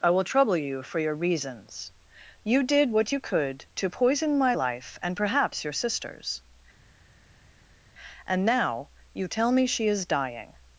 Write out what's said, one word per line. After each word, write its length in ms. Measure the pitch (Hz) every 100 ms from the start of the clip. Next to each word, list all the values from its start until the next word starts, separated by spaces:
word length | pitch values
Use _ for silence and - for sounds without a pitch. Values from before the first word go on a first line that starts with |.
I 60 | 175
will 140 | 180
trouble 340 | 190 269 262 170
you 240 | 143 135
for 160 | 131 170
your 160 | 156
reasons. 760 | 151 175 165 139 117 98 - - - - - - -
You 200 | 214 262
did 280 | 262 285 277
what 220 | 220 220
you 80 | 277
could 460 | - 175 139 135 -
to 140 | - 185
poison 500 | - 254 277 311 285
my 160 | 262
life, 460 | 214 127 120 - -
and 140 | 180 185
perhaps 480 | 202 254 208 -
your 80 | 151
sister's. 720 | - 240 - - - - - _ - - - - _ - - - - - - _ - - - - - -
And 200 | 185 202
now 420 | 247 156 117 147 - -
you 160 | 196 185
tell 240 | 220 233
me 140 | 254 254
she 220 | - 214
is 180 | 208 180
dying. 480 | 147 131 117 107 - -